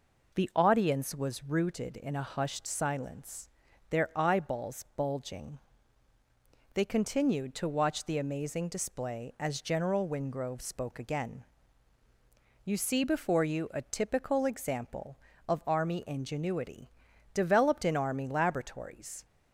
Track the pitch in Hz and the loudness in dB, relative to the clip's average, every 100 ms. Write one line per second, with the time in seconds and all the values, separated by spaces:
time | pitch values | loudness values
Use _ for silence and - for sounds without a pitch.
0 | _ _ _ - 185 - 180 226 180 135 | _ _ _ -2 0 6 6 6 4 2
1 | 135 143 135 123 139 160 175 - 127 - | -2 -2 -4 -4 0 2 2 -2 -8 -6
2 | - 143 135 - 139 - - - 147 143 | -4 -4 -4 -2 -2 -2 -6 -2 0 0
3 | 127 - - - - _ _ - - 160 | -6 -10 -14 -14 -16 _ _ -20 -2 0
4 | 160 156 160 190 151 120 120 - - - | 2 2 4 2 0 -4 -4 -8 -10 -2
5 | 143 139 - 92 76 147 _ _ _ _ | -2 -2 -6 -10 -12 -14 _ _ _ _
6 | _ _ _ _ _ _ _ - 202 220 | _ _ _ _ _ _ _ -2 2 2
7 | 202 277 285 156 131 - 165 147 151 - | 2 2 2 2 -2 -4 -2 2 2 0
8 | - 151 139 143 147 170 170 185 - - | -2 0 0 -2 -2 -2 -4 -4 -6 -4
9 | 127 117 120 - 151 139 - 160 175 196 | -4 -4 -8 -4 -4 -4 0 0 2 0
10 | 185 143 139 131 127 127 - - 123 - | 0 -2 -2 -4 -4 -4 -10 -6 -6 -6
11 | 120 151 123 - - _ _ _ _ _ | -4 -2 -2 -8 -18 _ _ _ _ _
12 | _ _ _ _ _ _ - 202 - 254 | _ _ _ _ _ _ -4 -2 0 2
13 | 269 311 - 170 156 156 165 - - - | 2 0 4 4 4 0 -2 -4 -6 -4
14 | 214 262 - 269 269 - - 127 120 - | 0 -2 2 2 2 -2 -4 -4 -4 -10
15 | - 135 - - - 160 - 160 165 170 | -10 -16 -20 -14 -2 0 2 2 2 -2
16 | - 139 131 147 170 175 123 - - - | -4 -6 -4 -2 -2 -2 -4 -10 -18 -20
17 | - - - - 175 208 285 294 175 151 | -20 -20 -4 0 6 6 6 4 2 2
18 | 135 135 135 147 170 151 - - 120 - | 0 -2 -2 2 2 0 -8 -10 -12 -12
19 | - - - _ _ | -14 -14 -16 _ _